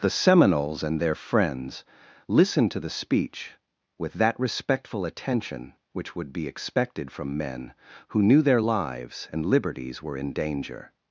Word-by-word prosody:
The - - +3
Seminoles 80 - +5
and 80 0 -1
their 80 -2 +1
friends 65 -3 -1 0.5
listened - - +5
to - - -4
the - - -7
speech - - -3 0.4
with - - -6
that 110 +2 +2
respectful 125 -4 -2
attention 85 - -5 0.2
which - - -8
would 70 - -7
be 75 +2 -5
expected 70 - -3
from 70 0 -6
men 65 -4 -6 0.4
who 105 - +2
knew 130 +9 +8
their 135 -6 +4
lives 85 - -2
and 80 0 -3
liberties 65 +2 -1
were 75 -3 -7
in 70 0 -5
danger. 75 -2 -5
75 Hz, 150 wpm, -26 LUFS, 70-110 Hz, 0.5 s, knew